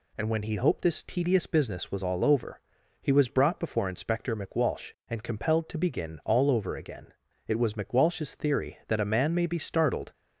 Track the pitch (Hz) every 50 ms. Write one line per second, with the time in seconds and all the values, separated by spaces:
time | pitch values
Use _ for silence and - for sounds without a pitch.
0 | _ _ _ - 107 110 110 107 104 110 107 95 107 147 185 - - 175 165 -
1 | - - - 180 170 170 185 180 - - - 156 139 113 98 87 - - - 95
2 | 95 90 92 90 107 135 147 131 - - - - _ _ _ _ _ _ _ _
3 | _ - 135 143 135 127 _ 131 135 160 - - - - - 117 101 95 92 -
4 | - - 110 - - - 113 107 101 - - 117 123 107 - - - - - _
5 | _ _ 117 110 - - 113 - - - 160 165 160 - - 156 170 170 120 92
6 | 82 80 80 76 _ - 110 123 139 143 131 113 101 95 78 69 - - 80 -
7 | - - _ _ _ _ _ _ _ - 110 113 120 110 107 110 98 _ - 123
8 | 147 175 - - 151 - - _ - 147 143 113 78 - - - - - 110 107
9 | 104 104 110 117 139 156 170 175 175 160 175 165 - - - 160 165 135 92 73
10 | 69 - _ _ _ _ _ _